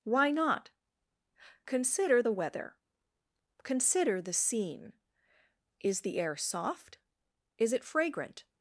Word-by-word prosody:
Why 275 +6 +4
not? 315 +1 0 0.9
Consider 255 +1 +3
the 230 -2 +1
weather 170 -7 -6 0.9
consider 260 - +3
the 180 0 -10
scene. 215 +3 0 0.9
Is 195 0 -1
the 195 - -4
air 155 -4 -2
soft, 190 - -4 0.6
is 225 +2 +2
it 255 0 0
fragrant? 315 +1 -3
240 Hz, 105 wpm, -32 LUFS, 190-275 Hz, 0.9 s, Why